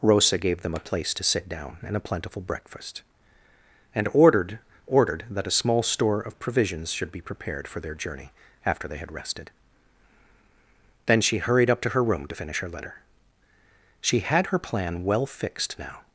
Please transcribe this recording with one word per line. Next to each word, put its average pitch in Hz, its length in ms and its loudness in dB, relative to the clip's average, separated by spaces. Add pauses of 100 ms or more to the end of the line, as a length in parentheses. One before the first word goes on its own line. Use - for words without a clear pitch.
Rosa 104 360 6
gave 87 260 0
them 82 120 -4
a 80 60 -4
place - 340 -4
to - 100 -8
sit - 240 -2
down 78 280 -10 (100)
and 101 100 -4
a 104 40 0
plentiful 92 420 -6
breakfast, - 600 -10 (920)
and 107 200 0
ordered 117 460 6 (260)
ordered 101 440 2
that 98 160 -4
a 92 60 -4
small 117 320 2
store 107 360 0
of - 200 -12
provisions 95 520 0
should 85 200 -6
be 87 80 -10
prepared - 480 -8
for - 120 -8
their 80 140 -8
journey 69 380 -10 (340)
after 85 220 0
they 76 100 -8
had 78 140 -10
rested. - 400 -10 (1500)
Then 113 160 6
she 110 160 0
hurried 120 320 4
up 120 120 2
to 123 80 -2
her 127 120 2
room 90 240 2
to - 100 -12
finish 80 260 -6
her 90 100 -6
letter. 82 260 -10 (1040)
She - 200 2
had 165 280 2
her - 140 0
plan 90 440 -4
well 107 220 2
fixed - 540 -8
now. - 220 -14 (120)